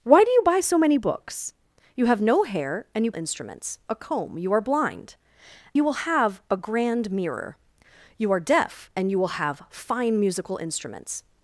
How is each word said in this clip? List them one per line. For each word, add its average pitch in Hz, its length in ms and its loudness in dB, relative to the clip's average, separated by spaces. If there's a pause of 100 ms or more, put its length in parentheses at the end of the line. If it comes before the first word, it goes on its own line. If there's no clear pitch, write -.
Why 311 200 8
do 466 80 2
you 494 120 6
buy 349 180 4
so 339 180 2
many 302 180 4
books? - 560 -6 (420)
You 247 120 2
have 233 140 2
no 233 200 4
hair, 175 440 -4 (100)
and 220 100 0
you 226 80 0
instruments - 760 -10
a 185 60 -2
comb; - 420 -6
you 185 140 -4
are 214 100 2
blind, 254 540 -4 (580)
you 294 80 4
will 294 240 0
have 247 420 0
a 196 80 0
grand 233 560 -2
mirror; 180 460 -4 (600)
you 214 120 0
are 185 100 2
deaf, - 540 0
and 185 140 0
you 196 100 0
will 180 220 -2
have 147 300 -2
fine 226 500 -2
musical 185 380 -2
instruments! - 680 -10 (180)